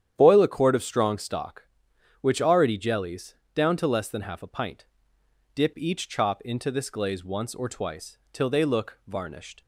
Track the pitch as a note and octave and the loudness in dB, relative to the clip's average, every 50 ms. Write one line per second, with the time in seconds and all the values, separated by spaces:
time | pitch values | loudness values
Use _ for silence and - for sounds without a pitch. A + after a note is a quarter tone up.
0 | _ _ _ - C3+ D#3+ G3 G#3 F#3 - - - C3+ C3 C3 B2 - - - B2+ | _ _ _ 8 8 8 10 8 4 4 2 2 2 4 4 2 -4 -2 -2 0
1 | A2 G#2+ G#2+ G2+ - - G2+ D#2+ D2+ - _ - _ _ _ _ _ _ _ _ | 0 0 0 -4 -6 -8 -8 -8 -8 -10 _ -20 _ _ _ _ _ _ _ _
2 | _ _ _ _ - C3 B2+ - - D#3 F3 F3+ D#3+ A#2+ A2 G2 G2 A#2 A2+ G#2 | _ _ _ _ 0 0 0 2 2 4 6 6 4 4 2 -2 -2 -2 -2 -2
3 | F#2+ E2+ F2 F#2 - - _ _ _ _ _ D3+ D3+ E3 F3+ E3 E3+ D3 B2 A2 | -2 -6 -10 -12 -14 -18 _ _ _ _ _ 0 2 2 2 0 0 0 0 0
4 | G#2 - - A2 F#2+ G2 F2 - - - - - B2 F#2 - _ _ _ _ _ | -2 -4 -8 -8 -8 -8 -10 -12 -14 -12 -8 -8 -8 -8 -8 _ _ _ _ _
5 | _ _ _ _ _ _ _ _ _ _ _ C3 C#3+ D#3 - - D#3 E3 F#3 - | _ _ _ _ _ _ _ _ _ _ _ -2 -2 -2 -2 -4 -4 -4 -4 -4
6 | - _ - - A2+ G#2 G2 - - A#2+ A#2+ A#2+ - - B2 C#3 C3+ - - A2 | -8 _ -2 0 0 0 -2 -4 -6 -8 -8 -4 -4 -4 -4 -4 -6 -6 -6 -4
7 | G#2 G2 G2 F2+ F2 F2 G2 G2+ A2+ A#2 - - B2+ A#2+ - - G#2 F2 D#2 D#2+ | -2 -2 -4 -6 -6 -6 -6 -6 -6 -8 -8 -8 -8 -8 -6 -6 -6 -6 -6 -10
8 | - - - _ _ _ - - C#3 B2+ B2 D3 D#3+ D3 B2 A2 G#2 - - _ | -16 -20 -20 _ _ _ -4 -4 -2 0 2 0 2 2 2 0 0 -4 -16 _
9 | _ - G2 F#2+ F2+ E2 D2 - - - - - _ | _ -8 -8 -8 -8 -8 -12 -14 -16 -18 -20 -20 _